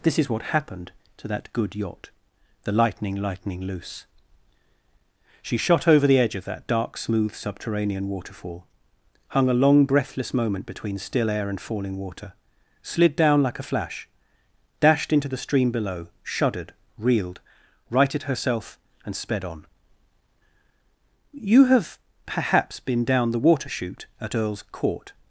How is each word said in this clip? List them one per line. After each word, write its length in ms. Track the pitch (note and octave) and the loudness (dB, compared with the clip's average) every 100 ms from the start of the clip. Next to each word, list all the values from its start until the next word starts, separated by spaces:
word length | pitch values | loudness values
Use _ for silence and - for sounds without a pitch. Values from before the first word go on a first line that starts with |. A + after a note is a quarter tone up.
This 140 | C3+ C3+ | 2 2
is 120 | C#3 | 0
what 120 | A2 | -2
happened 500 | - D3+ - F2+ F2 - _ _ | -2 -4 -4 -12 -12 -16 _ _
to 100 | G#2 | -6
that 260 | G#2 - | -6 -4
good 220 | - G#2 | -4 -4
yacht, 340 | G#2 G2 - - _ _ _ _ _ | -4 -8 -10 -20 _ _ _ _ _
the 80 | - | -2
Lightning 440 | G#2 A#2 - G#2 | 2 2 0 -6
Lightning 460 | G2 G2+ F#2 G2+ F2+ | -4 -4 -6 -8 -6
Loose. 460 | F#2+ F#2 - - - _ _ _ _ _ _ _ _ _ _ _ _ _ | -6 -8 -10 -18 -20 _ _ _ _ _ _ _ _ _ _ _ _ _
She 140 | - B2 | -4 -4
shot 300 | - F3 - | 2 4 6
over 200 | D3+ C3+ | 6 6
the 100 | C3+ | 4
edge 160 | A#2 | 4
of 120 | F#2+ | -2
that 200 | G#2 G2+ | -8 -10
dark 320 | - A#2 A#2+ - | -2 -2 -2 -6
smooth 380 | - A2+ G#2+ | -2 0 0
subterranean 760 | - G#2 G2 - G#2 G#2 F#2+ G2 | -4 -8 -6 -6 -2 -2 -2 -4
waterfall, 560 | G2 - - F2+ F2 _ _ _ _ _ _ _ | -6 -8 -12 -12 -12 _ _ _ _ _ _ _
hung 200 | C3+ C3 | 0 2
a 120 | B2 | 4
long 260 | C#3 C#3+ | 6 6
breathless 480 | C#3 C#3 - - A#2+ | 6 2 0 -8 -4
moment 320 | B2+ A2+ G2 | -2 -2 -4
between 320 | - G2 G#2+ G2 | -6 -8 -8 -8
still 320 | - B2+ A2 | -4 -2 0
air 200 | G#2+ G2+ | -2 -4
and 120 | G2 | -6
falling 380 | - G#2+ G2 F#2+ | -6 -6 -6 -8
water, 340 | F#2+ - G2 - _ _ _ _ | -10 -12 -16 -18 _ _ _ _
slid 340 | - - E3+ | -8 2 2
down 280 | C#3 D#3 D3 | 4 4 4
like 160 | C3 - | 2 -4
a 40 | |
flash, 440 | - A#2+ E2+ - - _ _ _ _ _ _ _ | -4 -4 -4 -10 -16 _ _ _ _ _ _ _
dashed 340 | D3+ D#3 - | 4 4 2
into 140 | D3+ C#3 | 0 0
the 100 | B2+ | -8
stream 320 | - C#3 B2 | 0 2 2
below, 380 | A#2 G2+ F2 E2+ _ | 0 -4 -6 -10 _
shuddered, 500 | - - C#3 F#2+ E2 _ _ - | -10 -2 0 -2 -10 _ _ -4
reeled, 420 | A#2 A#2 F2+ F2+ _ _ _ _ _ | 0 2 0 -10 _ _ _ _ _
righted 320 | B2 C#3 D3 | 2 2 0
herself 560 | - B2+ - A#2 - - _ _ | -4 -4 -2 -2 -6 -20 _ _
and 100 | - | -10
sped 300 | G2 - G#2 | -10 -6 -6
on. 220 | F2+ D#2+ - _ _ _ _ _ _ _ _ _ _ _ _ _ _ _ _ | -6 -12 -16 _ _ _ _ _ _ _ _ _ _ _ _ _ _ _ _
You 340 | C#4+ G#3+ A#3 | -10 4 6
have 340 | B3+ B3+ E3 - _ _ | 8 6 2 -12 _ _
perhaps 540 | - - C3 F3 - - | -8 -6 2 2 2 -8
been 260 | - A#2+ | -2 0
down 280 | A#2+ C3 A#2+ | 2 2 2
the 60 | A#2 | 2
water 300 | C#3+ D3+ - | 4 4 0
chute 380 | - F2+ - - _ | -8 -8 -10 -18 _
at 140 | A2 | -6
Earl's 300 | A#2 G#2+ G#2 - | -2 -2 -4 -12
Court? 420 | - B2 E2+ - _ _ | -4 -2 -2 -10 _ _